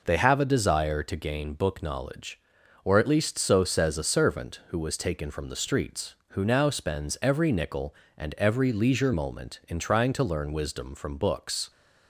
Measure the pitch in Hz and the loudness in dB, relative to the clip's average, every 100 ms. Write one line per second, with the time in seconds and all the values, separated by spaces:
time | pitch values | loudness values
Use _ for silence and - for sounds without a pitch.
0 | - 85 127 139 135 135 98 78 78 76 | 0 4 4 4 2 2 4 2 2 -2
1 | 73 80 78 76 73 76 95 - 78 67 | -4 -6 -6 -6 -6 0 -2 0 -6 -6
2 | - - - - _ _ _ - 95 101 | -8 -12 -14 -16 _ _ _ -10 4 4
3 | 120 151 - - - 95 90 - 80 76 | 6 2 0 -4 4 4 4 2 2 0
4 | - 160 147 65 62 - - 87 78 - | 0 2 2 0 -10 -14 -8 -4 -4 -4
5 | 95 82 76 - 69 64 - 131 73 - | -4 -4 -6 -8 -8 -6 -2 -2 -2 -8
6 | - - _ - 101 127 147 - - 76 | -12 -16 _ -2 2 2 2 0 -4 -4
7 | 73 - 131 143 165 98 73 69 69 - | -4 -2 0 2 2 0 -2 -4 -6 -10
8 | _ - 76 - 104 120 131 104 120 123 | _ -10 -10 2 2 4 0 2 2 2
9 | 135 90 69 60 64 - - 85 - 110 | 2 0 -2 -6 -12 -14 -8 -6 0 2
10 | 123 131 131 78 73 78 73 - 64 71 | 2 0 0 0 -2 -2 -4 -6 -10 -10
11 | 76 71 101 67 - - - _ _ _ | -8 0 0 0 -4 -6 -8 _ _ _